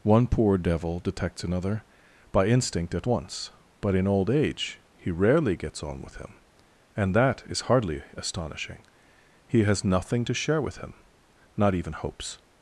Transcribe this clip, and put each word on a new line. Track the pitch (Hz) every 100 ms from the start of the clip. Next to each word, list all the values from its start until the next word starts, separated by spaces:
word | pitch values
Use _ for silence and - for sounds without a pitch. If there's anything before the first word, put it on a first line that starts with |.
One | 104 110 123
poor | - 107 95
devil | 87 82 82 87
detects | 95 - 87 -
another | 85 90 95 110 - _ _ _ _
by | 104 98
instinct | 123 - 90 85
at | 87 123
once, | 110 - - - - _ _
but | 104
in | 95 95
old | 98 95
age | 143 107 - - - _ _
he | -
rarely | 85 101 160 135 85
gets | 78 -
on | 76 69
with | - -
him, | - - _ _ _ _ _ -
and | 98 101
that | 131 - -
is | 85
hardly | - 127 98 71 -
astonishing, | - - - 78 - - - - _ _ _ _ _ _
he | 120
has | 104 98
nothing | 104 92 - 120 120
to |
share | 123 - 156
with | 107 -
him, | - - _ _ _ _ _ -
not | 101
even | 92 82
hopes. | 76 73 - - - _ _